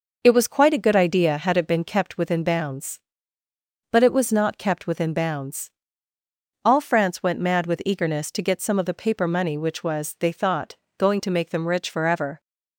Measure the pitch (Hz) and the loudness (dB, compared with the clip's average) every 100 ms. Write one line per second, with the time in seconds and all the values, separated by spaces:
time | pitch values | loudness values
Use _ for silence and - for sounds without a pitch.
0 | _ _ 247 233 - - 294 294 214 208 | _ _ 4 4 0 2 4 4 2 4
1 | 175 185 165 147 185 175 160 170 170 208 | 2 2 2 0 0 0 0 -2 0 -2
2 | 180 - 170 170 165 170 151 135 - - | -2 -4 -2 -2 0 -2 -4 -8 -12 -14
3 | _ _ _ _ _ _ _ _ _ 233 | _ _ _ _ _ _ _ _ _ 4
4 | 247 269 240 214 208 - 208 175 - 170 | 4 2 0 0 0 -2 -4 -2 -4 -4
5 | 165 160 165 147 135 - - _ _ _ | -2 -2 -4 -4 -8 -10 -14 _ _ _
6 | _ _ _ _ _ _ 214 277 - 233 | _ _ _ _ _ _ 2 2 2 2
7 | 190 - 180 170 180 180 170 170 - 196 | 2 0 -2 0 0 0 0 -2 -2 -2
8 | 165 151 151 - 190 185 - 202 180 175 | -2 -2 -4 -4 -2 -2 0 0 -2 -2
9 | 220 220 175 175 180 147 160 - 170 151 | -4 -2 -2 0 -2 -2 -4 -4 -4 -4
10 | 151 - 170 - 196 165 - - _ _ | -6 -4 -4 -2 -2 -2 -6 -16 _ _
11 | 196 202 196 175 165 165 165 180 - 160 | 0 0 -2 -2 -2 -4 -2 -4 -4 -4
12 | 160 170 143 151 _ _ _ | -2 0 -4 -8 _ _ _